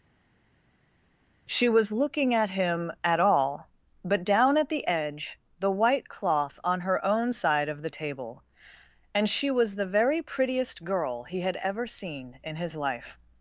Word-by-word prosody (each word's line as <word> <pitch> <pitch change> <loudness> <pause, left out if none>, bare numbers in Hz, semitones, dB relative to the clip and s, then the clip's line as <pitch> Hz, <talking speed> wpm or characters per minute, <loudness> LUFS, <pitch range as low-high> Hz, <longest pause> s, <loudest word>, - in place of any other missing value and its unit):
She 245 -1 +5
was 225 -2 +4
looking 275 +1 +1
at 220 -3 +2
him 170 -3 -1
at 170 -1 +2
all, 140 -8 +2 0.4
but 195 0 0
down 245 +10 +4
at 305 -2 +2
the 300 -2 -3
edge 150 -3 -3 0.2
the 195 0 +1
white 230 +8 +2
cloth 150 -7 -2
on 180 0 0
her 185 0 0
own 225 +5 +1
side 150 -11 +2
of 150 0 -7
the 160 - -4
table; 135 -7 -8 0.7
and 205 +1 +2
she 280 +6 +3
was 235 -6 +1
the 200 -1 -2
very 240 - +2
prettiest 255 - -2
girl 165 -10 -3
he 180 +6 -6
had 185 -1 -1
ever 205 +6 -3
seen 140 - -4
in 155 0 -8
his 170 -1 -2
life. 135 - -5
190 Hz, 160 wpm, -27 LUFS, 155-235 Hz, 0.7 s, She